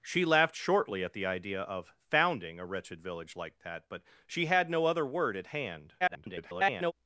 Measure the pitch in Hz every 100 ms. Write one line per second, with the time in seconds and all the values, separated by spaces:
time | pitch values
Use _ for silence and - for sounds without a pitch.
0 | - 175 170 156 160 - - 196 - 98
1 | 90 104 95 92 95 95 98 95 - _
2 | _ 151 175 135 85 85 90 95 - 85
3 | 90 85 82 90 82 _ 87 85 _ 90
4 | _ - _ 170 160 185 165 165 160 170
5 | 139 156 139 98 - 147 120 80 78 _
6 | 180 - - 170 82 180 196 104 170 -